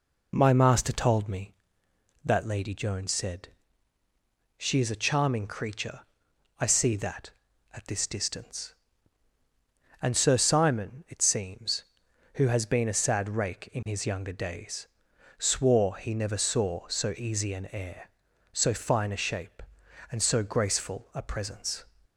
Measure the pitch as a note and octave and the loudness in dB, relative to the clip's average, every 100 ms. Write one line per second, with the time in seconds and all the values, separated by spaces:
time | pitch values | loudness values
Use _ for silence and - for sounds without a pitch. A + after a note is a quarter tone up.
0 | _ _ _ C#3 C3+ B2+ B2+ A#2+ - - | _ _ _ 4 6 8 8 6 2 0
1 | B2+ A2 G#2 F#2+ G2 _ _ _ _ _ | 2 2 0 -6 -8 _ _ _ _ _
2 | _ _ - G#2 A2+ G2+ G2+ F#2+ G#2+ F#2+ | _ _ 0 0 0 -2 -2 -2 -4 -4
3 | F#2+ - F#2+ F2+ - _ _ _ _ _ | -4 -4 -4 -8 -14 _ _ _ _ _
4 | _ _ _ _ _ _ - C#3 A2+ G#2+ | _ _ _ _ _ _ -2 0 0 -2
5 | - D3 C#3+ A#2+ G2+ - A2+ G2+ - - | 0 2 2 0 -4 -6 -8 -6 -10 -10
6 | - _ _ _ _ _ A#2+ - C3 G2+ | -20 _ _ _ _ _ 0 2 2 2
7 | F#2 - - _ _ _ _ - - G#2+ | -4 -8 -16 _ _ _ _ -16 -8 -4
8 | - G#2 - - - - - _ _ _ | -4 -4 -6 -6 -10 -12 -12 _ _ _
9 | _ _ _ _ _ _ _ _ _ _ | _ _ _ _ _ _ _ _ _ _
10 | C3 A#2+ - B2+ - D#3 D#3+ A#2 F#2+ B2+ | -2 2 4 6 6 6 4 2 -6 -12
11 | - - - A2+ F#2+ F#2 A2 - - _ | -18 0 2 2 -6 -8 -4 -4 -6 _
12 | _ _ _ - C3 A#2+ A2 B2 A2+ G2+ | _ _ _ 0 2 2 2 2 2 0
13 | - G#2+ G2+ A2 G2 - - B2+ A2 G2+ | 0 0 0 -2 -2 -6 -10 -8 -6 -4
14 | A#2 F#2+ G2 F#2 F#2 F2 G2+ - - _ | -2 -4 -6 -6 -6 -6 -10 -12 -12 _
15 | _ _ - - - - C3 A#2+ G2 - | _ _ -20 -4 -2 2 6 6 4 -2
16 | - A2 G#2+ G#2 - B2 G2 E2+ - - | -6 -2 -2 -2 0 0 0 -4 -6 -4
17 | G#2+ - A#2+ G#2+ G#2 F#2+ F#2+ G#2 F#2 - | -4 -4 -4 -2 -4 -6 -8 -10 -10 -12
18 | - _ _ _ _ - C3+ G#2+ - A#2+ | -20 _ _ _ _ 0 0 0 0 0
19 | G#2 G2+ - G2+ E2+ - - - _ - | 0 -4 -4 -4 -8 -16 -20 -20 _ -20
20 | - A2+ - A#2+ G#2 B2 G2+ - - G2 | -10 -2 0 2 2 0 2 0 -4 -10
21 | - C#3 - A2 G#2 - - - - _ | -10 -12 -8 -6 -6 -8 -8 -8 -12 _
22 | _ | _